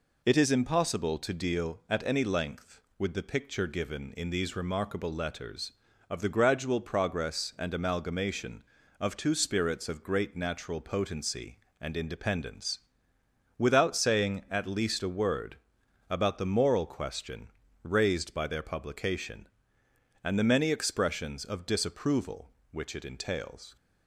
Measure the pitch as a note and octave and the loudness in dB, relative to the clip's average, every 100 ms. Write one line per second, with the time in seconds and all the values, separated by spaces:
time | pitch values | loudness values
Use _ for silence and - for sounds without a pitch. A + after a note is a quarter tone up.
0 | _ _ - C3 C#3 B2+ B2 E3 E3 G#2 | _ _ 4 6 6 4 4 2 2 0
1 | E2 D#2 - F2 F2+ F2 E2 D#2 _ G#2+ | 0 -2 -4 -2 0 0 0 -6 _ -2
2 | - C#3 A2+ F2+ D2+ - - - _ _ | 0 0 2 0 0 -8 -18 -20 _ _
3 | F#2+ F#2 - C#3 - - F2+ E2 D#2+ D2 | -2 -2 -4 -6 -4 -4 -2 -2 -4 -6
4 | C2+ - E2+ F2+ F#2 F#2 F2+ F#2 G#2 F#2+ | -8 -6 -2 -2 -2 -4 -2 -2 -2 -4
5 | F2 D#2+ D#2+ - A#1+ G1+ - _ _ _ | -4 -2 -4 -6 -12 -10 -12 _ _ _
6 | _ F2+ G2 G#2+ A#2+ C3+ C3 B2 A#2 G2+ | _ -2 0 6 6 6 2 0 2 2
7 | F#2 E2 D#2+ - - - F2+ E2+ F2+ F2 | 2 0 -2 -2 -6 -6 -4 0 0 0
8 | E2 F2 G2 - B1 A1 _ _ _ _ | -2 -2 -2 -4 -8 -12 _ _ _ _
9 | G2+ - D3+ D#3 - G2+ E2+ D#2+ - D#2 | -4 0 0 2 2 2 2 0 -6 -8
10 | - G2 G2+ F2 F2 E2+ - E2 - G2 | 0 0 0 -2 -4 -4 -6 -8 -2 -2
11 | G2 D#2 - C2 G#1+ - _ _ D2+ E2 | 0 -2 -4 -6 -10 -16 _ _ -6 -4
12 | D#2+ - - F#2 C2 G#1+ - - _ _ | -4 -4 -2 -2 -4 -8 -8 -8 _ _
13 | _ _ _ _ _ - A#2+ B2+ D#3+ - | _ _ _ _ _ 0 6 6 6 2
14 | B2 G#2+ G2+ G2 - G2+ F#2+ G2 A2 - | 2 4 2 -2 -4 -4 -2 -2 -2 -2
15 | F#2+ F2+ G#2 C#2 A1 - _ _ _ _ | -4 0 0 0 -6 -14 _ _ _ _
16 | _ F2+ G2+ - F#2 G#2 C#3 A2 D#2+ - | _ 2 2 2 0 4 4 4 0 -4
17 | C#2 - - A#1 A1 _ _ _ E2+ G#2 | -6 -6 -10 -14 -14 _ _ _ 0 4
18 | G#2+ F2 D#2 D#2+ D#2 D#2 - D#2+ D2 - | 4 4 -2 -4 -2 -4 -4 -6 -6 -4
19 | G2 F2+ - G#1+ - _ _ _ _ _ | -2 -2 -6 -12 -16 _ _ _ _ _
20 | _ _ E2+ G2 A2 B2+ D#3 D3 - - | _ _ 0 4 6 6 4 0 0 2
21 | F2+ - D2+ C#2+ - F2+ F2 G#2 F2 - | 0 0 -8 -10 -8 -8 0 0 0 -2
22 | C#3+ C#3 F2+ - - _ _ D#2 D2 D#2+ | 2 2 0 -10 -14 _ _ -8 -6 -8
23 | C#2 B1+ - E2+ - - - - _ _ | -10 -10 -4 -4 -4 -12 -20 -20 _ _